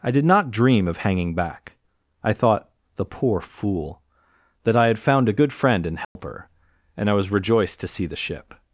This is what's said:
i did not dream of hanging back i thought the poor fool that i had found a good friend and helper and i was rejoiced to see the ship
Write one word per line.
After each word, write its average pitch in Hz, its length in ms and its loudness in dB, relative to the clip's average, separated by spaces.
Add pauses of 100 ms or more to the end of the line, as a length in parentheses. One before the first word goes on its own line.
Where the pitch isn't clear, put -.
i 123 80 -2
did 143 140 2
not 180 240 4
dream 110 380 2
of 85 100 -4
hanging 90 380 -2
back 85 380 -6 (500)
i 110 100 0
thought - 380 0 (240)
the 101 100 -4
poor 110 340 -2
fool 82 600 -6 (640)
that 113 120 2
i 117 120 4
had 113 100 2
found 135 320 2
a 107 100 -2
good 143 140 2
friend 107 340 0
and 82 140 -6
helper - 480 -14 (480)
and 104 140 -2
i 104 40 2
was 98 180 0
rejoiced 101 500 0
to 90 60 -6
see - 180 -6
the 78 100 -8
ship - 400 -10 (180)